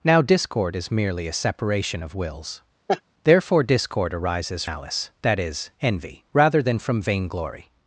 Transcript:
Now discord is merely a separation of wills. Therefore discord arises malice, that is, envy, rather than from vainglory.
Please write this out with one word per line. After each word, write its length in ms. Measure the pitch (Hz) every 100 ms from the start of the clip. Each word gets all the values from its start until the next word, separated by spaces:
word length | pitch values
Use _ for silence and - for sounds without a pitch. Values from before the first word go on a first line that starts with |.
Now 200 | 160 165
discord 520 | 139 185 - 117 90
is 140 | 90 -
merely 380 | 110 101 87 82
a 60 |
separation 680 | - 110 - 107 104 - 90
of 140 | 78
wills. 480 | 98 85 71 76 - _ _ - - _ _
Therefore 360 | - 180 - 175
discord 500 | 120 127 - - 87
arises 540 | 87 87 87 87 87
malice, 480 | - 78 69 - - _
that 160 | 120 98
is, 320 | 85 76 - _
envy, 440 | 131 92 80 71 _
rather 280 | 147 151 151
than 200 | 123 113
from 200 | - 117
vainglory. 720 | 98 95 90 90 78 - - _